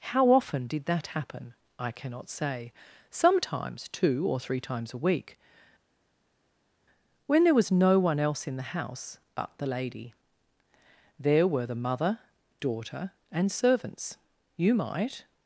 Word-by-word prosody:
How 255 -1 +5
often 145 - +4
did 150 +2 -5
that 170 -2 -1
happen? 130 -5 -8 0.2
I 120 -1 -4
cannot 125 +1 -11
say. 125 -5 -5 0.4
Sometimes 360 +2 +2
two 155 -1 +1
or - - 0
three 130 +1 -3
times 120 -3 -7
a 125 - -10
week. 185 +1 0 1.9
When 310 +3 +6
there 335 -2 +7
was 230 -5 +4
no 185 +1 +6
one 165 -5 +2
else 150 -1 -1
in 135 - -5
the 130 -1 -7
house 130 -8 -7 0.2
but - - -5
the 140 - -5
lady? 125 -3 -6 1.1
There 150 +4 +5
were 130 -9 0
the 120 - -6
mother, 130 - -1 0.4
daughter, 135 - -5 0.2
and 190 +3 +1
servants. 250 +4 +1 0.4
You 185 +7 +4
might 220 - -2
150 Hz, 140 wpm, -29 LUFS, 125-190 Hz, 1.9 s, there